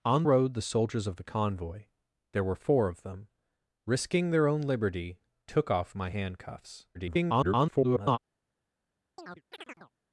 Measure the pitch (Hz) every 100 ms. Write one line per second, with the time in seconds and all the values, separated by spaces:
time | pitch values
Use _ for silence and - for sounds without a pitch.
0 | 117 139 165 131 131 120 - 117 110 117
1 | 101 90 - 110 104 92 85 95 - _
2 | _ _ _ 104 95 92 - 139 98 85
3 | - 95 104 _ _ _ _ _ - 131
4 | - 175 175 160 147 151 139 127 104 90
5 | 87 90 _ _ - - - 92 90 98
6 | 92 104 95 90 - - - - _ 87
7 | 87 170 170 120 - 117 156 - 127 123
8 | 104 123 _ _ _ _ _ _ _ _
9 | _ - 320 180 _ - 320 247 151 _
10 | _